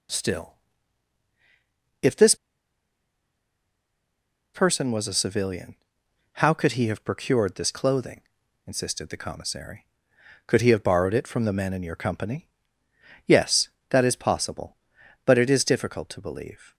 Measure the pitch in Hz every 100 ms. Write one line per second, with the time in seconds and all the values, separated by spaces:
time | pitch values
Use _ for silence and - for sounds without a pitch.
0 | _ - - 85 85 _ _ _ _ _
1 | _ _ _ _ _ _ _ _ _ _
2 | 135 - 214 - _ _ _ _ _ _
3 | _ _ _ _ _ _ _ _ _ _
4 | _ _ _ _ _ - 185 - 135 110
5 | 107 90 95 101 95 90 85 - _ _
6 | _ _ _ - 156 160 151 120 113 107
7 | - 101 - 127 98 - 85 - 135 135
8 | - - _ _ _ _ - 78 78 -
9 | 78 82 - 80 80 - - 101 _ _
10 | _ _ - - - 117 120 110 - 87
11 | 92 117 - 127 110 98 95 95 87 82
12 | 107 - 98 147 _ _ _ _ _ _
13 | - - - 135 - - - _ _ 135
14 | 123 - - 87 - 80 - _ _ _
15 | - _ - 123 123 139 - 127 - -
16 | 78 - 95 69 71 - -